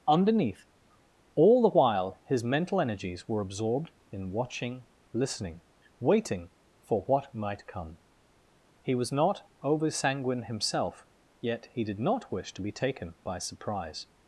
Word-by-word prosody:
Underneath, 205 +8 +4 0.7
all 250 +2 +9
the 220 - +8
while, 95 - +4
his 130 -5 +1
mental 170 +10 +2
energies 95 - -4
were 110 -2 -1
absorbed 110 - -2 0.2
in 95 -3 -8
watching, 125 +2 -4 0.3
listening, 105 -9 -3 0.4
waiting 125 - +2 0.3
for - - 0
what 140 -1 +1
might 100 -2 -6
come. 85 -4 -11 0.8
He 130 - 0
was 125 +1 -1
not 160 +8 +2 0.2
over 155 +2 +2
sanguine 130 -4 0
himself, 115 -3 -2 0.4
yet 115 -1 -4
he 115 - -2
did 105 -2 -6
not - - 0
wish - - -6
to - - -10
be 105 +2 -4
taken 105 -9 -4
by - - -6
surprise. - - -6
125 Hz, 140 wpm, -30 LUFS, 100-140 Hz, 0.8 s, all